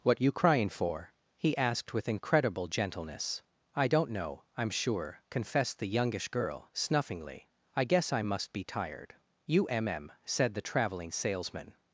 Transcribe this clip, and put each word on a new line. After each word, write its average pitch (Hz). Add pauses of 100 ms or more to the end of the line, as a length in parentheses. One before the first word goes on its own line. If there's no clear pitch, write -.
"What 123
you 135
crying 135
for?" 85 (240)
he 156
asked 123
with 117
incredible 104
gentleness. 82 (320)
"I 139
don't 151
know, 85 (140)
I'm 117
sure," 87
confessed -
the 110
Youngish 117
Girl, 80
snuffingly. 82 (260)
"I 135
guess 165
I 113
must 101
be 95
tired." - (300)
"U 170
m 113
m," 76 (140)
said 120
the 104
Traveling 92
Salesman. 92 (180)